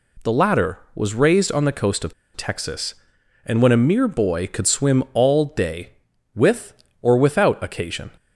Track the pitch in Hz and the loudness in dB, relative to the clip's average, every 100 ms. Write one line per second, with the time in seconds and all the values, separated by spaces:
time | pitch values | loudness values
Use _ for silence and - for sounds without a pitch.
0 | _ - - 120 196 165 87 - _ - | _ -8 -2 0 2 2 0 -4 _ -6
1 | 104 110 147 190 190 143 147 - 104 - | -6 2 4 4 2 0 -2 0 -4 -2
2 | - - _ - - - - 69 - - | -8 -12 _ -12 -10 -8 -10 -10 -10 -12
3 | _ _ _ _ - 113 123 120 131 214 | _ _ _ _ -4 2 4 4 4 2
4 | 262 185 98 82 95 - 101 - 139 131 | 0 0 0 0 -4 -4 -4 -2 0 0
5 | - 117 131 147 147 - 85 82 87 _ | 0 0 2 2 0 -2 -4 -6 -14 _
6 | _ _ _ - 151 240 - _ _ _ | _ _ _ 2 2 2 -10 _ _ _
7 | 120 123 139 196 190 - 101 - 85 - | 2 4 2 2 0 0 -8 -8 -10 -10
8 | - _ _ | -14 _ _